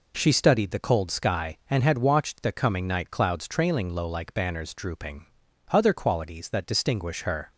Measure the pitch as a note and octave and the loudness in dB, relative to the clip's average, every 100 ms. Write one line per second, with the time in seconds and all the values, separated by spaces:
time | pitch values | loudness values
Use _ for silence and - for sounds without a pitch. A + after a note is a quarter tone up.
0 | _ - D#3+ C3 D#3+ A#2 G2 G2+ - A#2 | _ 0 2 6 6 4 0 -4 2 2
1 | F#2 - G#2 F2 E2 - _ C3+ C3+ C3 | 2 -2 0 0 -4 -10 _ 2 4 4
2 | C3 D3 - - A2+ - B2+ F#2 F#2 F#2 | 4 2 0 -4 -4 0 0 0 0 -2
3 | - - F#2+ F2 - - F3 D3+ F2+ E2+ | -4 0 0 0 -4 0 0 0 -2 -2
4 | E2+ E2+ E2+ - F2+ E2 D#2+ - F#2 D#2+ | -4 -6 -4 -2 -2 -4 -8 -8 -8 -6
5 | D2+ D2 - _ _ _ - G3 A3 - | -10 -12 -18 _ _ _ 2 4 4 2
6 | A2+ E2+ E2 E2 - G#2 - A2+ - A2 | 0 0 -4 -10 -6 -6 -2 -2 0 -2
7 | E2+ - - D#2 - | -4 -4 -4 -4 -6